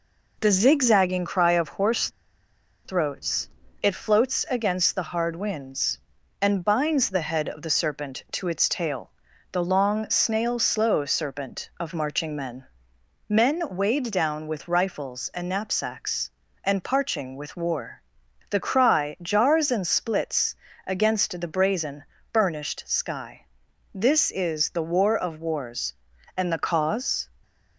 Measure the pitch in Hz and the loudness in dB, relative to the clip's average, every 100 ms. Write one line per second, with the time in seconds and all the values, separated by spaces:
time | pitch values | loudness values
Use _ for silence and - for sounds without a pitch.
0 | _ _ _ _ 214 185 233 294 247 202 | _ _ _ _ 2 6 6 6 6 4
1 | 185 185 175 190 175 175 165 - 202 240 | 4 0 -2 2 4 4 0 0 0 2
2 | - _ _ _ _ _ _ _ - 185 | -4 _ _ _ _ _ _ _ -4 0
3 | 151 139 - - - - - - 202 - | 0 -2 -6 -6 -6 -16 -20 -2 -2 -2
4 | - 214 254 - - 247 214 180 - - | 4 4 4 -2 -4 -2 0 0 -2 -2
5 | 165 170 170 170 208 160 135 135 - - | -4 -2 -2 -2 -4 -4 -6 -6 -4 -6
6 | _ _ _ _ 202 202 175 220 302 302 | _ _ _ _ 0 2 2 2 2 2
7 | - 190 147 160 151 - 156 - 156 147 | 2 -2 0 -2 -2 -4 -4 -2 -2 -4
8 | 143 131 - - 180 160 - - 165 131 | -8 -10 -10 -4 -4 -2 -2 0 -2 -4
9 | 90 _ _ _ _ 185 175 190 202 214 | -8 _ _ _ _ -2 2 4 4 0
10 | 220 - - 220 233 240 - - 226 175 | 0 -2 0 0 0 0 -2 2 2 2
11 | 143 - 147 135 135 - - _ 160 165 | 0 -2 -4 -4 -8 -8 -14 _ -6 -2
12 | 151 - 160 147 135 123 127 _ _ _ | -2 -2 -4 -4 -6 -8 -16 _ _ _
13 | _ _ _ 208 247 330 349 180 202 277 | _ _ _ 2 4 2 -4 -2 0 0
14 | 247 196 156 151 156 151 - 175 185 - | 0 0 0 -2 -6 -8 0 0 0 -4
15 | 139 123 - 175 180 190 214 - 131 127 | -8 -8 -8 -6 -4 -4 -4 -4 -4 -8
16 | - - - _ _ _ 190 196 - 277 | -8 -6 -8 _ _ _ 0 0 0 0
17 | 269 160 131 135 147 - 170 156 120 135 | 0 -4 -6 -8 -10 -4 -2 -2 -4 -14
18 | _ _ _ _ _ 202 - 262 247 165 | _ _ _ _ _ -4 0 4 4 4
19 | 147 - 175 208 254 320 285 233 175 - | 0 -6 0 2 4 4 2 -2 0 -2
20 | - 202 - - - - - - - 190 | 0 -2 0 -2 -4 -6 -20 -16 -6 0
21 | 214 220 - 175 170 185 190 185 151 147 | 2 2 -2 -4 -4 2 2 2 -4 -8
22 | - _ _ 226 190 151 147 - - - | -16 _ _ 2 2 0 -6 -8 -4 -4
23 | - 143 120 123 _ _ _ _ _ 190 | -2 -6 -6 -14 _ _ _ _ _ 0
24 | 226 311 - - 180 156 - 175 160 180 | 2 2 0 -2 -2 -2 -2 -2 0 2
25 | 202 220 170 156 165 156 123 120 - _ | 2 2 -2 -4 -4 -4 -4 -8 -10 _
26 | _ _ - - 180 165 - 165 151 220 | _ _ -10 -4 -2 0 0 2 2 0
27 | - - - _ _ _ _ | -2 -6 -8 _ _ _ _